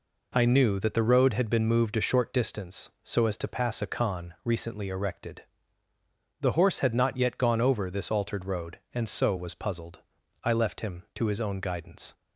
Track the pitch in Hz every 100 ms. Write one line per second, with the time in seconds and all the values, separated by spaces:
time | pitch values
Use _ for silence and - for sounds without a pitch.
0 | _ _ _ 123 120 131 120 98 104 -
1 | 110 123 131 107 113 113 110 117 113 110
2 | - 127 120 123 113 - 90 - - _
3 | - - 110 - 104 - 123 - - -
4 | 113 90 87 - 117 117 113 107 98 95
5 | 98 - 87 82 - _ _ _ _ _
6 | _ _ _ _ 135 127 190 - 131 117
7 | 123 127 123 - 120 113 127 113 92 95
8 | - 107 101 101 92 90 85 - _ 123
9 | 113 - 120 90 87 - 107 85 82 -
10 | _ _ _ _ 120 113 110 - 104 90
11 | _ - 110 104 107 95 90 90 - -
12 | - - _